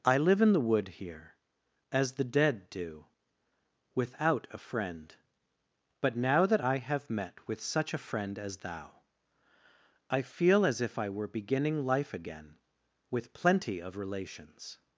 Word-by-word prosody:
I 130 +1 +6
live 190 +8 +5
in 220 -2 +8
the 180 - +5
wood 110 -6 +2
here, 85 -3 -13 0.6
as 130 -1 +1
the 135 +1 -1
dead 130 -7 +2
do, 80 -5 -9 0.9
without 135 +6 0
a - - -11
friend; 90 -9 -6 0.9
but - - +1
now 135 +9 +4
that 215 - +3
I 130 +1 +2
have 145 +2 -4
met 100 -5 -6
with 110 0 -5
such 155 +7 -1
a - - 0
friend 100 -8 -5
as 100 -2 -7
thou, 85 -4 -11 1.1
I 130 +1 +1
feel 180 +9 +4
as 125 -10 +2
if 120 -2 -3
I 105 -3 -2
were 105 +1 -5
beginning 135 +8 -1
life 130 +2 0
again 75 -3 -11 0.6
with 120 -1 -4
plenty 175 - +2
of 90 +3 -11
relations. 95 -2 -9
120 Hz, 150 wpm, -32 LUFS, 95-145 Hz, 1.1 s, in